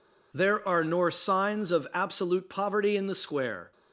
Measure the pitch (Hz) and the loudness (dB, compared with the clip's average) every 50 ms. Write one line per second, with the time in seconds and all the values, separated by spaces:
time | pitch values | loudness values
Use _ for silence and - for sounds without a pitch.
0 | _ _ _ _ _ _ - 135 185 196 208 202 - 196 175 170 160 160 170 180 | _ _ _ _ _ _ -2 2 2 2 2 2 0 2 2 2 2 2 2 2
1 | 175 165 - - - - 190 185 196 208 214 214 214 160 175 160 131 - - 175 | 2 2 2 2 2 2 2 2 2 0 -2 -2 -2 0 0 0 0 -2 -4 -4
2 | 190 196 - - 196 175 180 190 185 - - 190 202 208 196 214 202 208 208 196 | -2 -2 -2 -4 0 0 -2 -2 -2 -6 -4 -4 -2 0 0 0 0 2 0 0
3 | 196 196 185 - - - 156 143 131 120 104 90 85 - _ _ _ _ | -2 -2 -2 -2 -4 -2 -2 -2 -2 -2 -6 -8 -12 -16 _ _ _ _